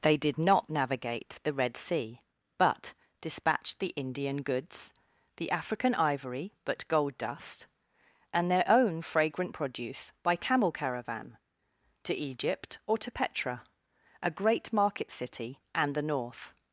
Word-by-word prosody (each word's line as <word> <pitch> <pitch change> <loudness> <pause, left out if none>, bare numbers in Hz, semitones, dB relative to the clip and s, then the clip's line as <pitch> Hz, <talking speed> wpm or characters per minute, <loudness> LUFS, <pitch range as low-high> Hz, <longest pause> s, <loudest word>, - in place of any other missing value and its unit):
They 155 0 +6
did 150 0 0
not 190 +3 +5
navigate 130 -5 -2
the 150 - 0
Red 125 -3 0
Sea, 120 -9 -2 0.4
but - - +3 0.3
dispatched - - +1
the 190 - -2
Indian 140 0 -3
goods, 135 +3 -3 0.4
the - - -4
African 250 +3 +1
ivory 145 - 0
but - - -3
gold 145 -4 +2
dust, - - -4 0.7
and 175 +1 +3
their 180 0 +5
own 220 -8 +6
fragrant 160 +2 +1
produce 130 -4 -4
by 175 0 +4
camel 215 -2 +3
caravan 125 -5 -5 0.7
to - - 0
Egypt 135 -4 -3
or 220 +1 +3
to 225 +3 -2
Petra, 125 - -2 0.6
a 175 - +2
great 220 +7 +1
market 205 -1 +2
city 125 +1 -4
and 145 -1 +2
the 150 - 0
north. 135 -5 -4
150 Hz, 135 wpm, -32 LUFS, 130-180 Hz, 0.7 s, They